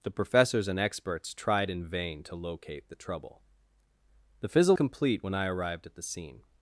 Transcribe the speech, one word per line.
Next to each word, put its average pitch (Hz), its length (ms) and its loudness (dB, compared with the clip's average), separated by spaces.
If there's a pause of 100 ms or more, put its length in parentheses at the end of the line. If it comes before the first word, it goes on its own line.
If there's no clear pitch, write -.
The 104 80 -4
professors 117 560 4
and 95 120 -2
experts 95 520 -4
tried 101 380 0
in 87 160 -6
vain 82 380 -4
to - 120 -12
locate 85 540 -10
the - 60 -14
trouble. - 460 -10 (960)
The 104 100 -4
fizzle 180 260 8
complete 135 480 2
when 95 140 -4
I 98 120 0
arrived 87 400 -4
at - 100 -18
the 87 60 -14
scene. 73 400 -12 (200)